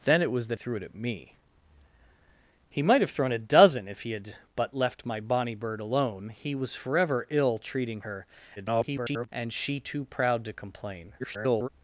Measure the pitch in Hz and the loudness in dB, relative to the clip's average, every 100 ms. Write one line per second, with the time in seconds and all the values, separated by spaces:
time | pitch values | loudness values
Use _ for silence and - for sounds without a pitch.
0 | - 165 156 123 113 113 123 110 90 98 | 4 4 4 0 -2 -6 -4 -6 -6 -6
1 | 120 98 64 _ _ _ _ - - _ | -6 -6 -12 _ _ _ _ -20 -20 _
2 | - _ _ _ _ _ _ - 156 262 | -20 _ _ _ _ _ _ 0 4 4
3 | 185 - 131 117 107 151 196 127 98 101 | 4 0 0 0 4 10 10 8 -6 -8
4 | 117 107 104 - _ - 117 135 127 - | -6 -6 -8 -16 _ -4 -2 0 0 0
5 | 120 110 107 127 120 104 113 110 107 131 | -8 -6 -2 0 0 -4 -6 -6 -2 0
6 | 131 98 107 110 147 139 131 - 127 156 | 0 -2 -12 -10 -8 -4 -6 -6 -2 0
7 | 175 127 - 151 135 113 - 131 120 110 | 2 0 0 2 2 2 -4 -4 -4 -6
8 | 107 98 - - - - 98 117 117 143 | -8 -10 -12 -20 -16 -10 0 0 0 -4
9 | 120 143 117 120 117 - - 139 - 147 | -2 -4 -6 -6 -6 -4 -2 -4 -4 -8
10 | 139 - 123 120 110 - 101 - 104 92 | -8 -2 0 0 -4 -10 -14 -10 -10 -10
11 | 85 - 127 - 135 113 123 _ | -14 -12 -10 -2 0 2 0 _